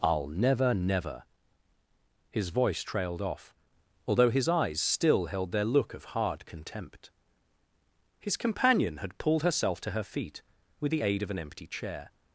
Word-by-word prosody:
I'll 80 -4 +2
never 125 - +3
never" 90 - -1 1.1
His 100 -4 -2
voice 110 -1 +1
trailed 90 -2 -4
off - - -6 0.5
although 125 -1 +6
his 135 +5 +1
eyes 155 - +2
still - - +4
held 95 -2 -4
their 105 +1 +1
look 125 +1 +2
of - - -12
hard - - -2
contempt. 80 -2 -12 1.1
His 205 - -1
companion 230 - +3
had 95 0 -9
pulled 155 0 +2
herself 135 - +1
to 105 - -5
her 110 +2 -2
feet - - -7 0.4
with 145 0 -1
the 155 -2 0
aid 100 -4 +1
of 100 - -6
an 95 - -4
empty 75 -2 -11
chair. - - -8
105 Hz, 155 wpm, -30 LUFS, 90-135 Hz, 1.1 s, although